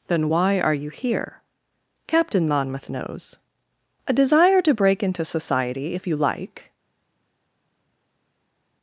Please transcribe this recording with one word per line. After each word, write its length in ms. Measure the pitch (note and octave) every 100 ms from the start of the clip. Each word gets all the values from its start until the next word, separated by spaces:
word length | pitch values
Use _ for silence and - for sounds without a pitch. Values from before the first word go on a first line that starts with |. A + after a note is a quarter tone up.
| -
"Then 220 | E3+ D#3
why 320 | E3 F#3+ G3
are 120 | D#3
you 160 | D3 D3
here?" 520 | - B3 G#3+ - - _ _ _ _ _ _ -
"Captain 400 | E4 E4 G3+ D#3+
Monmouth 400 | D3 C3+ C3+ -
knows. 500 | C3+ - E3+ - - _ _ _ _ _ _ -
A 60 |
desire 480 | B3 C4+ D4+ F4+ F#4+
to 120 | E4+
break 300 | B3 G3 G3
into 220 | F#3+ F#3 D#3+
society 680 | D#3+ - C3 B2 B2+ D3
if 140 | F#3 F#3
you 80 | D3
like." 560 | C#3+ - G3 - - _ _ _ _ _ _ _ _ _ _ _ _ _ _ _ _ _ _ _ _ _